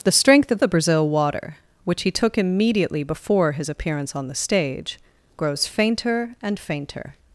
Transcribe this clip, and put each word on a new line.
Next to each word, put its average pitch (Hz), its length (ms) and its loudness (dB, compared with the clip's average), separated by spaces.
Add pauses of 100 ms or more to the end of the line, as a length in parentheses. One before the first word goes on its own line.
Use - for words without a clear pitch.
The 190 80 4
strength 277 400 6
of 220 120 2
the 233 80 4
Brazil 160 400 2
water, 151 480 -2 (280)
which 175 180 -2
he 190 100 0
took 226 260 0
immediately 190 640 0
before 160 500 0
his 147 160 -6
appearance 147 460 -4
on 139 140 -6
the 135 60 -10
stage, - 680 -4 (360)
grows 147 300 -2
fainter 233 760 -2
and 208 180 -4
fainter. 143 600 -10 (180)